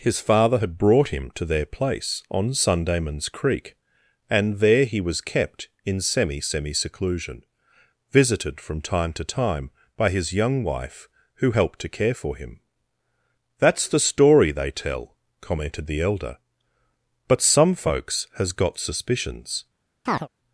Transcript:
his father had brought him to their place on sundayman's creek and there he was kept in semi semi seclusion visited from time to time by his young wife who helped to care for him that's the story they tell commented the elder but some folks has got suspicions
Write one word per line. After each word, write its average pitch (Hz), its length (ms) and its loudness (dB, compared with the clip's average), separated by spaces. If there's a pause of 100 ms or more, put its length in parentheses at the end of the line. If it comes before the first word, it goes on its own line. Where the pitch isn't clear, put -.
his - 180 -2
father 113 380 2
had 90 240 -4
brought 117 300 6
him 67 260 -6
to 87 100 -6
their 78 200 0
place - 640 -6
on 101 200 0
sundayman's 85 760 -2
creek - 480 -4 (560)
and 104 280 2
there 113 260 6
he 107 160 -2
was 85 200 -4
kept - 460 -4 (180)
in 95 160 -2
semi 82 380 -2
semi 73 340 -6
seclusion 87 720 -4 (720)
visited 117 480 2
from - 200 -6
time 82 340 -2
to 82 100 -8
time 82 460 -4 (260)
by 107 120 2
his 92 240 -2
young 120 300 0
wife 64 460 -6 (300)
who 131 120 2
helped 107 300 0
to - 100 -8
care 110 260 -2
for 71 220 -8
him 57 240 -14 (960)
that's - 300 2
the 156 180 2
story 143 460 6
they 69 180 -4
tell 64 460 -8 (240)
commented 78 460 -6
the 76 160 -2
elder 87 380 -4 (840)
but - 140 4
some 170 340 4
folks - 600 -4
has 90 180 -2
got 92 260 -2
suspicions - 880 -6 (880)